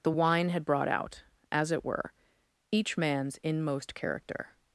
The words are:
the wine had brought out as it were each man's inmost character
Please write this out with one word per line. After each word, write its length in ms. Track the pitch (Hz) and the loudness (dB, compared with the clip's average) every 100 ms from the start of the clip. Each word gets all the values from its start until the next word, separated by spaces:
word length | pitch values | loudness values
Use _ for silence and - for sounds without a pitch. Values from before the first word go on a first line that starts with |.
the 80 | 160 | 2
wine 380 | 160 165 170 175 | 4 4 4 2
had 140 | 175 | 0
brought 240 | 151 143 135 | 0 0 2
out 380 | - - - - _ _ | 0 -2 -12 -20 _ _
as 200 | 151 156 | -2 0
it 120 | 165 | 0
were 280 | - - - _ _ _ _ _ _ | -2 -4 -6 _ _ _ _ _ _
each 300 | 214 214 - | 0 0 0
man's 400 | 156 139 139 - | 0 0 -2 -4
inmost 560 | 160 156 156 139 - | -2 0 0 -2 -6
character 600 | - - - - - - _ _ | -6 -4 -4 -6 -10 -10 _ _